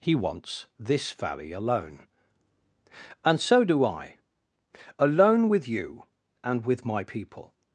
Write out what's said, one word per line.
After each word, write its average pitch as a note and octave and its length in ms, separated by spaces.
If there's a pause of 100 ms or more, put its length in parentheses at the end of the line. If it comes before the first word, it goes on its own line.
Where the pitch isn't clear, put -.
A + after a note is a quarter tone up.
He D#3+ 140
wants - 500 (120)
this C#3 360
valley D2+ 400
alone. F#2 540 (1160)
And D#3+ 160
so B3 240
do D#3 220
I. D#2 320 (800)
Alone G#3 520
with F3 200
you, F#2+ 360 (380)
and B2 220
with B2 200
my G#2+ 200
people." - 540 (200)